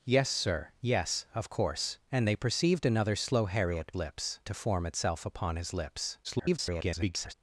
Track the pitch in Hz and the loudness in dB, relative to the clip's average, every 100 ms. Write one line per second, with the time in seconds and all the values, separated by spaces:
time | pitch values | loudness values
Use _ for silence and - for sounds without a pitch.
0 | - 131 135 - - 80 76 _ 120 113 | 4 4 4 0 0 0 -4 _ 0 0
1 | 82 - - 117 - - 92 73 - - | 0 -4 -4 -6 -4 -2 0 0 -6 -8
2 | _ 131 107 104 120 - 165 180 131 110 | _ 0 2 2 0 2 2 4 4 4
3 | 104 101 - 120 101 104 90 82 80 92 | 4 0 2 2 2 2 0 0 -4 -4
4 | 78 - - - - 95 117 92 85 - | -4 -4 -8 -8 -8 -4 0 0 0 0
5 | 92 85 101 - 90 82 87 90 76 - | -2 -2 -6 -4 -2 -2 -4 -4 -4 -6
6 | - - - - - 175 - 85 90 82 | -8 -8 -4 -2 0 0 0 -2 -2 0
7 | 101 - - - | -2 -2 -8 -12